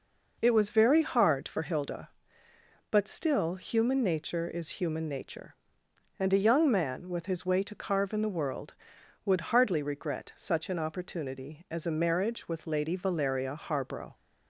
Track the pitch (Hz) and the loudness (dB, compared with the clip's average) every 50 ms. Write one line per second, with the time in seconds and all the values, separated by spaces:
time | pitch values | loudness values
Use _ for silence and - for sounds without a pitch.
0 | _ _ _ _ _ _ _ _ - 240 226 220 208 202 - 220 220 240 294 320 | _ _ _ _ _ _ _ _ 2 4 4 4 2 4 4 4 6 6 6 4
1 | 294 - - 247 208 170 143 135 151 - - - 156 143 170 151 143 - - - | 4 2 2 4 4 4 4 0 -4 -6 -6 -6 -4 -2 -2 -2 -2 -4 -6 -10
2 | - - _ _ _ _ _ _ _ _ _ _ _ _ _ _ _ _ - 208 | -10 -16 _ _ _ _ _ _ _ _ _ _ _ _ _ _ _ _ 0 0
3 | 202 - - - - 311 294 220 165 165 185 185 - - - 226 226 247 269 269 | 2 0 -10 -2 0 2 2 2 2 0 -2 -6 -8 -2 0 2 2 2 2 2
4 | 247 185 165 156 - - - 170 165 170 - 170 165 - - - 180 165 156 160 | 2 2 0 0 -2 -4 -4 -4 -4 -2 -4 -6 -6 -6 -4 -2 -2 0 0 -2
5 | 160 151 143 131 - - - - - - _ _ _ _ _ _ _ _ _ _ | -2 -2 -4 -6 -6 -8 -12 -14 -14 -16 _ _ _ _ _ _ _ _ _ _
6 | _ _ _ _ 196 196 190 202 190 214 247 302 330 294 226 190 156 131 127 - | _ _ _ _ 0 2 2 4 4 4 4 6 4 4 4 2 2 0 -2 -6
7 | 180 185 175 175 - 196 185 170 - 180 185 185 196 - 202 _ - - 202 196 | -8 -6 -6 -6 -2 -2 -4 -2 0 0 0 0 0 -4 -8 _ -4 -2 0 0
8 | 202 196 220 214 214 214 185 170 147 135 127 - - - - _ - - - - | 0 0 -2 -2 -2 -2 -2 -2 -2 -2 -2 -6 -8 -12 -16 _ -20 -20 -20 -20
9 | - - _ _ _ 196 190 180 - - - 240 254 208 185 151 147 147 143 147 | -20 -20 _ _ _ 0 0 0 0 2 4 4 4 4 2 0 0 -2 -6 -4
10 | - 156 131 - - - - - - - 175 156 - - 185 170 156 156 - 185 | -4 -4 -4 -4 -6 -12 -18 -16 -2 -2 -2 -2 0 -2 -4 -2 -2 -2 -4 -6
11 | 180 - - 175 147 131 135 139 131 143 156 143 - _ 165 165 - 175 156 156 | -8 -6 -6 -4 -4 -4 -6 -8 -10 -12 -12 -14 -12 _ -6 -4 -2 -2 0 0
12 | 165 170 165 180 196 226 233 - - - 165 160 - 165 156 151 147 151 180 180 | 2 2 2 0 0 -2 -4 -6 -6 -6 -6 -6 -2 -2 0 0 0 0 -4 -2
13 | - 190 180 160 143 135 135 131 131 131 143 151 - - 156 143 131 _ 135 - | -2 -2 0 0 0 0 0 0 -2 -2 -4 -8 -4 -4 -2 -2 -2 _ -6 -8
14 | - - - _ _ _ _ _ _ | -8 -12 -16 _ _ _ _ _ _